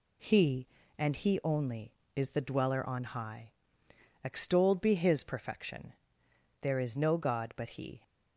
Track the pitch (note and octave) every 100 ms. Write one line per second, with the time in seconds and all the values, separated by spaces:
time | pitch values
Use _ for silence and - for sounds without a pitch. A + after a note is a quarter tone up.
0 | _ _ - G#3+ D#3 C3 B2+ _ _ -
1 | D3+ C#3 G3+ G3 D#3+ D3+ C#3 A2+ G#2+ _
2 | _ - C3+ D3+ C3+ C3+ C3 C3+ B2+ B2+
3 | B2 B2 A2 A2 A2+ _ _ _ _ -
4 | _ _ C3 - - F3+ F#3+ F#3+ A3 F#3+
5 | F3 D3+ - B2+ - A2+ - - - -
6 | _ _ _ _ _ _ C#3+ C3 B2 A#2+
7 | D#3 E3 D3 A#2 A2+ - A#2 - - A#2+
8 | _ _ _